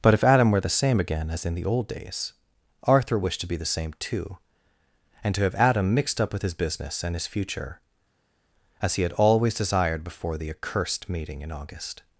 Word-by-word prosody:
But 110 - +8
if 110 - +3
Adam 130 -4 +8
were 100 -1 +4
the - - -3
same 130 -5 +4
again 80 -2 -2
as 80 +1 -5
in 85 0 -2
the 90 - -6
old 120 -2 0
days, - - -6 0.5
Arthur 130 -4 +4
wished 95 -2 -2
to 90 - -5
be 85 - -3
the 80 -1 -8
same 80 0 -2
too, - - -6 0.8
and 100 -2 0
to 100 - -1
have 95 -2 +2
Adam 110 -4 +4
mixed 145 0 +1
up 105 -2 0
with 100 - -4
his 95 -4 -3
business - - -4
and 85 0 -3
his 85 - -3
future, 100 -2 -6 1.0
as - - 0
he - - 0
had 85 - 0
always 110 +1 +5
desired 90 -6 0
before 80 -1 -6
the 80 0 -7
accursed 80 - -3
meeting 75 -5 -7
in 75 - -10
August. 75 -2 -10
95 Hz, 205 wpm, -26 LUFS, 80-110 Hz, 1.0 s, But